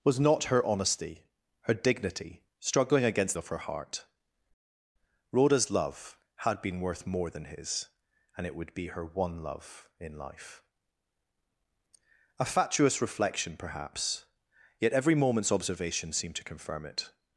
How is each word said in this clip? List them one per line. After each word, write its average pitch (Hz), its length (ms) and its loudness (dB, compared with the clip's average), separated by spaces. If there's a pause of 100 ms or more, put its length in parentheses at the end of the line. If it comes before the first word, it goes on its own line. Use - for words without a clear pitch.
Was 131 160 4
not 147 260 4
her 123 200 4
honesty, 95 600 -2 (360)
her 117 140 2
dignity, 104 680 -2 (180)
struggling 135 440 4
against 101 340 2
of 104 120 -6
her 82 100 -4
heart? - 480 -8 (1300)
Rhoda's 135 400 4
love 80 480 -2 (220)
had 107 200 0
been 90 220 -4
worth 90 240 -4
more 90 240 -2
than 78 160 -12
his, 78 400 -8 (500)
and 90 100 -6
it 73 80 -8
would 80 200 -10
be 87 140 -6
her 85 180 -8
one 85 360 -4
love - 560 -12
in 76 200 -12
life. - 440 -14 (1800)
A 131 60 2
fatuous - 560 4
reflection, 98 560 -2
perhaps; - 680 -6 (520)
yet 113 140 4
every 135 220 4
moment's 123 380 4
observation 87 600 -2
seemed 85 240 -6
to - 80 -10
confirm 78 400 -10
it. - 240 -10 (280)